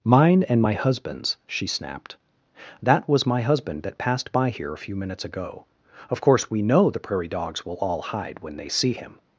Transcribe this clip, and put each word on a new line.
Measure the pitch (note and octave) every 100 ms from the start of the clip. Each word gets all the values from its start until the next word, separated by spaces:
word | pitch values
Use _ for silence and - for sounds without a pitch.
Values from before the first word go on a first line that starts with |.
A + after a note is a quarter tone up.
"Mine | A2+ B2+ D#3+ F#3 -
and | A#2+
my | A2+
husband's!" | G#2 C3+ C3 - C2 - - _
she | - F#2+
snapped. | - C#2+ C2+ - - _ _ _ _ - -
"That | B2 C#3+ -
was | C#3+ B2+
my | B2
husband | A#2 D3 - D#2
that | F#2+ -
passed | B2 B2+ -
by | B2+ B2+
here | G#2 C#2+
a | D2+
few | - G2
minutes | F#2+ F#2 -
ago. | F#2+ F2+ - _ _ _ - -
Of | C3+
course | - B2+ -
we | A2
know | G#2 D3 G3+
the | -
Prairie | - F#2+ E2+
Dogs | F#2 E2 D#2+ -
will | F2
all | F#2+ E2
hide | - G#2+ F#2 -
when | D#2 D2+
they | C#2+
see | - B2+
him. | A2+ - - _